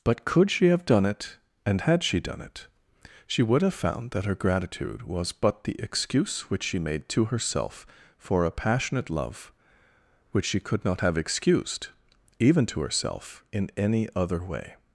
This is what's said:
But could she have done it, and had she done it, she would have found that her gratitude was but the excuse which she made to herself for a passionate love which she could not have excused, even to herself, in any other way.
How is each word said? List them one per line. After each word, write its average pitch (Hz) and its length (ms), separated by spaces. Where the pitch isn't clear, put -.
But - 220
could 190 240
she - 180
have 175 180
done 104 200
it, - 320
and 98 160
had 165 260
she - 160
done - 200
it, - 260
she - 160
would 120 200
have 190 120
found 117 380
that 98 120
her 98 100
gratitude - 680
was 87 300
but - 320
the - 160
excuse - 680
which - 140
she - 140
made 76 320
to 110 160
herself 110 600
for 90 280
a 82 60
passionate 127 600
love 73 420
which 98 140
she 101 140
could - 240
not 92 180
have 87 180
excused, - 720
even 139 260
to - 160
herself, - 680
in 98 260
any 110 380
other 90 280
way. 73 320